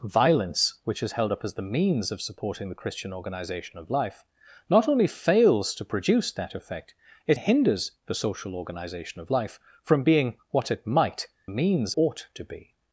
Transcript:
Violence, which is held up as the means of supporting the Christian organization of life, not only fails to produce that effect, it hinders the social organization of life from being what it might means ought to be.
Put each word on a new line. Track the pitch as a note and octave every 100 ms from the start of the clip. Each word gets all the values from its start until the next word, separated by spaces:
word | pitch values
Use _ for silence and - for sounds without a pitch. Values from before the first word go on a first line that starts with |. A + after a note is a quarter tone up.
Violence, | G#2+ A2 C#3 D#3 F#2 - - -
which | - G#2
is | A2+
held | - G#2+
up | G2+
as | G#2
the | -
means | G2 B2+ G3 C#3 F#2+
of | G#2
supporting | - G2+ G#2+ - G2
the |
Christian | F2+ G#2 - G2+
organization | F#2 F#2+ F#2 F2 F2+ - F2
of | E2
life, | C#3 G#2+ - _ _ - - _
not | G3+ D4+
only | C#4
fails | F#3 - - G3+ A3+ A2 G2
to | -
produce | G#2 G2+ F#2+ A#3 -
that | - F2
effect, | - - - - _ _ - -
it |
hinders | C3+ - C4+ A#3 G2 - _ -
the |
social | G2+ A2 G2 G2+
organization | F#2 E2+ F2 F2 F2 D#2+ -
of | E2+
life | B2+ G#2+ - _ _
from | - D3
being | C3+ D#3+ B2+ - _
what | C3+ -
it | A2 -
might | C#3+ G#2 - - _
means | - G2+ F3+ F3 G2+ -
ought | D#3+ - -
to | -
be. | F2 E2 - _ _